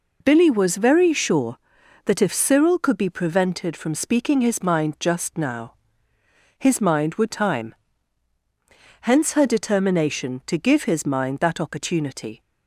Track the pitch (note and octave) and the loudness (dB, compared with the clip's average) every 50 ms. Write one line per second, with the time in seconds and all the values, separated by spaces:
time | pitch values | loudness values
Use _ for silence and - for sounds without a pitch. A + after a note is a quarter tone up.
0 | _ _ _ _ _ C4+ D4 D#4+ F4+ D#4+ A#3+ G3+ F#3+ F3 F3+ G3 G#3 A#3+ D4 E4+ | _ _ _ _ _ 4 4 6 6 4 4 2 0 0 0 0 2 4 4 4
1 | F4+ F4 D4 - - - F#3+ D3 B2 A2+ A#2 _ _ _ _ _ _ _ _ _ | 4 2 2 0 -2 0 0 0 0 -4 -10 _ _ _ _ _ _ _ _ _
2 | _ - G3 - G#3 E3+ - - - - C4+ C#4+ D4+ E4+ F4+ E4+ - - A#3+ - | _ -2 0 0 0 0 0 -4 0 2 2 4 4 2 2 0 0 -2 0 0
3 | G3+ F3+ _ - F3+ E3 D#3 F#3+ F#3 F#3 F3 - - F3 D3+ - - D#3+ D3+ - | -2 -4 _ -4 -6 0 0 0 0 0 -2 -4 -6 -8 -8 -6 -6 -6 -6 -6
4 | - _ A#3 A#3+ - - D4 C4+ A#3+ A#3+ A3 - - F3+ E3+ D#3 D#3 D#3 D3+ _ | -2 _ -2 -2 0 0 0 2 2 0 -2 -2 -2 0 0 0 0 -2 -4 _
5 | - E3+ E3+ E3+ - - _ E3 D#3 C3 A#2+ A#2 A2+ A#2 _ _ _ _ _ _ | -2 -2 -2 -2 -4 -8 _ -6 -4 -4 -6 -8 -12 -14 _ _ _ _ _ _
6 | _ _ _ _ _ _ _ _ _ _ _ _ - C4+ B3 - G#3+ F3+ D#3+ D3 | _ _ _ _ _ _ _ _ _ _ _ _ 0 0 2 2 2 2 2 2
7 | D3+ D#3 - - A3 - - - G#3+ G3+ D#3 A#2+ A2+ A2+ - _ _ _ _ _ | 0 -2 -2 -2 -4 -4 -2 -4 -2 -2 -2 -2 -6 -8 -14 _ _ _ _ _
8 | _ _ _ _ _ _ _ _ _ _ _ _ _ _ _ _ _ - _ _ | _ _ _ _ _ _ _ _ _ _ _ _ _ _ _ _ _ -20 _ _
9 | - A3+ B3 D4+ D#4 - - D4+ C#4+ A#3+ A#3 G#3+ - - G#3+ G3 F#3+ F#3+ F#3 E3+ | 0 2 2 2 2 2 2 2 2 2 2 -2 0 0 0 0 2 2 2 2
10 | D#3 D3+ - - - B2+ B2+ B2+ _ - F3 D#3 - B3 C#4+ D4+ - A#3+ E3+ D3+ | 0 -2 -2 -6 -6 -8 -8 -8 _ -6 -6 -2 2 2 2 2 2 -2 -2 -2
11 | - D3 C#3 C3 C3 C3 C3+ C#3+ F3 E3+ D#3+ - E3 - - D3+ - - F#3 E3 | -2 -2 -2 -2 -2 -2 -2 0 -2 -2 0 -2 -8 -8 -8 -12 -6 -4 -2 -2
12 | D3 C3+ - - - A2 G#2+ _ _ _ _ _ _ | -2 -4 -8 -10 -12 -12 -14 _ _ _ _ _ _